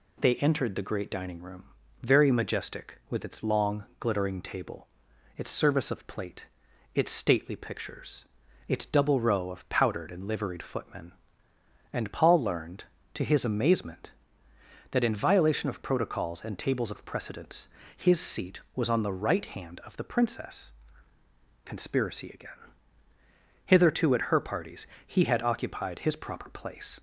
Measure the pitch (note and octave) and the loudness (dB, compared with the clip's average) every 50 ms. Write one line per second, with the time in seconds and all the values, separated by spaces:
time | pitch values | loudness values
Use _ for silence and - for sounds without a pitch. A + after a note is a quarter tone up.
0 | _ _ _ - - B2+ B2 A#2+ C#3+ D#3 D#3 - C#3 A2+ F#2+ G#2 F#2+ - A2 G2+ | _ _ _ 2 2 2 2 4 2 2 2 2 -2 -2 -2 -6 -4 -4 -4 -4
1 | G2+ - - F#2+ F#2 F2+ F2 E2+ F2 F2+ F2+ F#2 - - - _ _ _ _ _ | -4 -4 -6 -6 -6 -8 -8 -10 -12 -12 -12 -14 -16 -20 -20 _ _ _ _ _
2 | - A#2 C3+ C#3+ D3 C#3 B2+ A#2+ G#2+ - A2+ G2 - - - G2+ - - - - | 2 4 6 6 8 6 4 2 2 0 -2 -2 -2 -4 -8 -10 -12 -14 -20 -20
3 | _ _ A#2+ A2 - G#2 - - - G#2+ G#2+ G#2+ G#2 G2+ G#2 G#2+ G#2 - - _ | _ _ -6 -4 -4 -6 -10 -6 0 2 2 4 4 2 0 -4 -8 -12 -14 _
4 | - A#2 G#2+ G#2 G2 G2 F#2+ F2+ - - - F#2 F2 - - - - _ _ _ | -2 0 0 2 0 0 -2 -4 -6 -6 -8 -8 -8 -8 -12 -14 -16 _ _ _
5 | _ _ _ _ _ _ _ - B2+ - - - - D3 C#3 C#3 - - A2+ - | _ _ _ _ _ _ _ -8 -6 -4 0 2 2 4 4 2 0 0 -6 -8
6 | - - - - F#2+ F2+ - - - _ _ _ _ _ _ _ _ _ _ C#3+ | -8 -12 -8 -8 -8 -8 -10 -16 -18 _ _ _ _ _ _ _ _ _ _ -2
7 | C3 - - - - - C3 A2 - - G#2+ - - - G2+ - - - - - | 0 0 -2 0 4 4 4 4 2 -6 -10 -8 -8 -12 -10 -10 -10 -12 -12 -14
8 | - - - - - _ _ _ _ _ - - - - - - - - - D3 | -16 -16 -16 -16 -18 _ _ _ _ _ -20 -20 -4 -4 -2 -2 -2 2 2 2
9 | C#3 D3 C#3+ B2+ A2+ A#2 G#2 F#2+ F2+ F2+ F#2 - - _ - - C3+ A#2 - E2+ | 4 4 2 2 4 2 2 2 0 -4 -8 -10 -10 _ 2 2 2 2 2 -2
10 | E2 - F2+ F2+ F#2+ G2+ A2 G2+ G#2+ F#2 F2+ E2+ - - - A2 - - - F#2+ | -8 -10 -10 -8 -4 -4 -2 -2 -2 -4 -4 -8 -10 -8 -8 -8 -8 -8 -14 -14
11 | E2+ E2+ - _ _ _ _ _ _ _ _ _ _ _ _ _ _ _ - B2 | -14 -14 -18 _ _ _ _ _ _ _ _ _ _ _ _ _ _ _ -4 -4
12 | A2+ G2 - - D3+ E3 F3 D#3+ B2 G2+ F2 E2 D#2+ E2 F2+ - - - _ _ | -4 -4 0 4 6 6 6 6 4 0 -2 -4 -6 -10 -14 -14 -16 -20 _ _
13 | _ _ _ - A#2+ G#2 D3+ C3+ - A#2 G#2 G#2 A2+ D#3 F#3 - - - D#2+ - | _ _ _ -6 0 2 2 2 2 0 0 2 4 4 4 2 0 -8 -14 -14
14 | - - - _ _ _ _ _ _ - - _ - - - - - - - C3 | -20 -20 -20 _ _ _ _ _ _ -20 -20 _ -20 -20 -20 -20 -18 -2 0 2
15 | A#2+ A2+ A2 G2+ A#2+ D3+ G3 G3 D#3 D#3 D3 - - C#3+ A2 - - - C3+ B2 | 2 2 0 2 2 4 4 6 6 4 2 2 -2 -4 -6 -6 -4 -2 0 0
16 | A2+ - - G#2 F2+ E2+ E2+ - - A2 G#2 - - C3+ C3 B2 A#2+ G2+ G#2 - | 0 -2 -2 -4 -4 -4 -4 -8 -8 -8 -8 -4 -2 -2 0 0 -2 -4 -4 -10
17 | - - - A2 - - - - - - - - - _ - - - - - - | -10 -8 -8 -6 -6 -6 -10 -12 -12 -10 -12 -12 -12 _ -18 -20 -20 -20 -20 0
18 | - F3+ F3+ E3+ - - - - F#2+ F2+ - - - _ _ - A#2 A#2+ A#2 A2+ | 4 4 4 4 2 -2 -2 -2 -4 -6 -10 -14 -18 _ _ -2 0 0 2 0
19 | G#2+ G#2 F#2+ F#2 G2+ A2 D#3+ G#3 G3+ - - G#2 F2 E2 E2+ - - - - - | 0 0 -2 0 2 2 2 2 0 -6 -10 -12 -10 -10 -14 -14 -14 -14 -10 -10
20 | - _ - A#3+ A#3+ - - - - - - - - - - - - - - - | -10 _ 2 2 2 2 0 -10 -12 -12 -12 -14 -16 -16 -20 -20 -20 -20 -20 -20
21 | - _ _ _ _ _ _ _ _ _ _ _ _ - G#2+ F#2+ - - - C3 | -20 _ _ _ _ _ _ _ _ _ _ _ _ -10 -6 -6 -6 0 0 0
22 | A2 F2+ - - - F2 - - - - - - - - _ _ _ _ _ _ | 0 0 -4 -8 -10 -12 -14 -16 -18 -20 -18 -20 -20 -20 _ _ _ _ _ _
23 | _ _ _ _ _ _ _ _ _ _ _ _ _ - F#3 F3 F3 D#3+ - - | _ _ _ _ _ _ _ _ _ _ _ _ _ 6 8 8 8 6 4 4
24 | - D3 B2+ A#2 - - D#3+ D3 - - - F2 D#2+ - E2+ - - - - - | 2 2 2 2 2 0 0 0 0 -2 -6 -6 -8 -10 -12 -14 -14 -16 -16 -20
25 | - _ - F#3 F3 - B2+ A2 - A#2+ A#2 - - A2+ - - G2+ F#2+ F2+ - | -20 _ 2 2 4 4 2 2 2 0 0 0 -4 -6 -4 -6 -6 -6 -6 -2
26 | - D#3 D3+ - - - F#2 - - - - - - F#2 - - - - - - | -2 -2 -2 -2 -8 -10 -10 -10 -12 -14 -16 -10 -10 -10 -8 -6 -6 -6 -6 -6